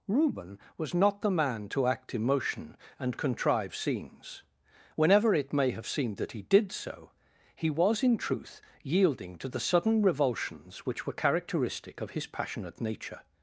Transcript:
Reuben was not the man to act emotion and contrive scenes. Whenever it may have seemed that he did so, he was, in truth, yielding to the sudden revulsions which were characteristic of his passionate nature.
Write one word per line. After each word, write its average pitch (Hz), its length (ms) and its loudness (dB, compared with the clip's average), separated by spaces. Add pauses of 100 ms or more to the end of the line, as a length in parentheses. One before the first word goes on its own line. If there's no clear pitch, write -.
Reuben 135 520 0 (180)
was 151 160 -4
not 202 280 2
the 208 100 2
man 127 380 0
to 131 180 2
act - 260 -2
emotion 120 640 0 (220)
and 127 180 -2
contrive 120 580 0
scenes. - 680 -6 (520)
Whenever 202 400 4
it 139 180 0
may 139 180 4
have 104 160 -8
seemed 113 300 -2
that - 160 -4
he 104 100 -8
did 196 300 4
so, - 380 -10 (440)
he 160 140 -2
was, 175 340 2
in 247 140 4
truth, - 440 -4 (220)
yielding 131 560 2
to 135 100 -6
the 127 100 -4
sudden 214 420 2
revulsions 127 880 0
which - 180 -4
were 135 80 -4
characteristic 147 880 -2
of 104 100 -6
his - 160 -6
passionate - 540 -8
nature. 110 400 -6 (220)